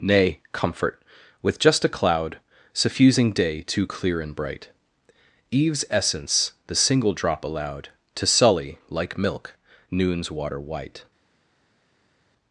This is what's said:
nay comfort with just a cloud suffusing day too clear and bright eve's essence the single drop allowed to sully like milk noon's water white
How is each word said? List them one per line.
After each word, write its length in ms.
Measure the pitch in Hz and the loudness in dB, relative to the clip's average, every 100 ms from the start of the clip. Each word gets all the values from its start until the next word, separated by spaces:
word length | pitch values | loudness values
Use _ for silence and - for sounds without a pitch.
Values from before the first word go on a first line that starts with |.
nay 360 | 98 101 92 82 _ | 4 4 4 -2 _
comfort 480 | - 90 - 82 - _ - - _ | -4 -4 -2 -4 -4 _ -20 -20 _
with 180 | 98 - | -4 4
just 240 | 156 151 | 4 4
a 60 | 160 | -2
cloud 480 | - 95 82 80 - _ _ _ | 0 0 0 -2 -10 _ _ _
suffusing 640 | - 117 - 131 127 117 | -4 -4 6 6 6 2
day 300 | 101 85 78 | 2 0 -2
too 220 | - - | -4 -2
clear 380 | 95 - 92 85 | -2 -2 -2 -2
and 140 | 78 | -6
bright 340 | 73 71 - - _ _ _ _ _ _ _ _ | -6 -8 -8 -16 _ _ _ _ _ _ _ _
eve's 340 | 127 160 147 - | 0 2 0 -2
essence 640 | 107 - 78 73 - - _ - | 0 0 -4 -2 -2 -2 _ -6
the 80 | |
single 380 | 87 - 135 107 | -2 2 2 2
drop 300 | 85 87 76 | 0 -2 -2
allowed 460 | 73 78 73 71 - _ _ - | -4 -6 -6 -8 -14 _ _ -4
to 100 | 92 | 0
sully 500 | - 120 90 69 - _ | 6 6 4 -2 -14 _
like 260 | 80 85 - | -6 -6 -2
milk 380 | 98 - - - _ - _ | -2 -4 -12 -20 _ -20 _
noon's 400 | 92 92 87 - | 0 0 0 -6
water 300 | 76 73 71 | -8 -6 -8
white 460 | 73 76 - - - _ _ _ _ _ _ _ _ _ _ _ _ _ _ | -8 -10 -10 -16 -20 _ _ _ _ _ _ _ _ _ _ _ _ _ _